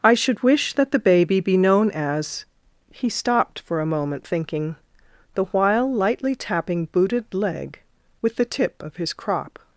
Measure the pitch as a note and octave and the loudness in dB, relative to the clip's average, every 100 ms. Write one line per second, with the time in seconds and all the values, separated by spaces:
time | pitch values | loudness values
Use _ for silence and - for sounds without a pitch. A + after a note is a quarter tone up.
0 | A3 A#3 - A3+ B3 C#4+ - - C#4 C4+ | 4 2 2 2 2 2 0 -2 0 2
1 | G3 F3+ E3+ F#3+ F#3 F#3 F#3+ G3 G#3+ - | 4 4 4 2 2 2 4 4 2 -2
2 | C#3+ D3+ D#3 - - _ _ _ _ - | -2 -4 -6 -12 -16 _ _ _ _ -6
3 | A#3+ - - A#3+ - - _ E3 D#3 D#3 | -6 -4 0 0 0 -6 _ -4 -2 -2
4 | C#3+ C#3+ - F3 D#3 D3+ D#3 D#3+ _ _ | -2 -6 -4 -4 -4 -4 -6 -8 _ _
5 | _ _ _ - F#3+ F#3+ G3 A3 C4 A#3+ | _ _ _ -4 -2 2 2 2 0 0
6 | G3 B3+ C4 C4+ - F3 - F3 E3 F3+ | 0 0 -4 -4 -4 -4 -2 -4 -2 0
7 | F#3 A#3+ A3+ F#3+ G3+ C#3+ C#3 - _ _ | 2 0 -4 -4 -4 -4 -10 -14 _ _
8 | _ _ A3+ - A#3+ - B3 _ D3+ - | _ _ -4 -2 -4 0 -4 _ -14 -8
9 | E3 - - E3+ - - _ | -8 -6 -4 -4 -4 -16 _